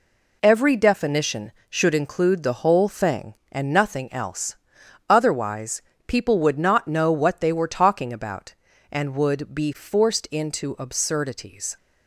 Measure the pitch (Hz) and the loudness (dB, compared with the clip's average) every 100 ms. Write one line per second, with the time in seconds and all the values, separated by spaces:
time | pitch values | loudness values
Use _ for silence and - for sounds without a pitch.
0 | _ _ _ _ 208 220 285 240 208 196 | _ _ _ _ 4 4 2 4 4 2
1 | 151 147 147 113 107 _ _ - 180 151 | 0 -2 -2 -8 -12 _ _ 0 2 2
2 | 147 - 180 185 139 123 160 170 202 - | -4 0 2 2 -2 0 4 4 2 0
3 | 180 113 107 - _ 135 139 165 214 143 | -2 -2 -8 -20 _ -6 0 0 0 -6
4 | 127 131 98 - - - _ _ - _ | -10 -8 -8 -8 -10 -12 _ _ -20 _
5 | - 214 233 135 104 107 110 - _ _ | 4 4 4 0 -4 -6 -8 -12 _ _
6 | - 247 233 202 151 139 180 220 - 156 | -4 -2 2 2 2 2 0 0 0 0
7 | 160 156 156 - 160 165 165 - 185 202 | 0 2 0 0 -2 0 -4 2 2 2
8 | 123 113 110 95 - _ _ _ _ 143 | -8 -8 -10 -10 -14 _ _ _ _ -6
9 | 143 135 147 143 147 139 151 - - 208 | -4 0 0 0 -4 -4 -4 -6 -4 2
10 | 220 220 - 151 156 - 143 - 127 - | 2 0 -6 -6 -4 -6 -8 -8 -8 -6
11 | - 156 139 120 98 98 - - _ _ | -4 -2 -4 -8 -16 -12 -12 -12 _ _